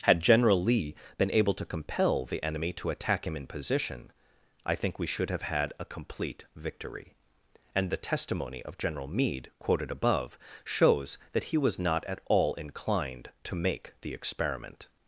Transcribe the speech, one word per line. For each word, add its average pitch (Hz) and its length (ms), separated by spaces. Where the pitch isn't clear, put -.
Had 90 180
General 113 400
Lee 95 340
been 98 140
able 101 240
to - 100
compel 82 600
the - 180
enemy 78 300
to - 160
attack 92 380
him 80 100
in 71 120
position, 71 640
I 85 100
think - 240
we 85 80
should 90 220
have 90 140
had 73 360
a - 60
complete - 600
victory, 73 580
and 95 160
the 82 80
testimony 67 680
of - 140
General 73 300
Meade 82 500
quoted 76 320
above 69 480
shows 80 540
that 110 140
he - 120
was 135 220
not 82 260
at 95 200
all 87 300
inclined 73 720
to - 100
make 87 460
the 73 120
experiment. 60 760